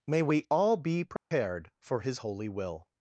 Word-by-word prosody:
May 160 Hz, +2 st, +4 dB
we 150 Hz, 0 st, +3 dB
all 200 Hz, +10 st, +5 dB
be 165 Hz, -1 st, 0 dB
prepared 90 Hz, -, -3 dB
for -, -, -2 dB
his 130 Hz, -1 st, -3 dB
holy 105 Hz, -2 st, -6 dB
will. 95 Hz, -5 st, -6 dB
135 Hz, 180 wpm, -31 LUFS, 100-165 Hz, -, all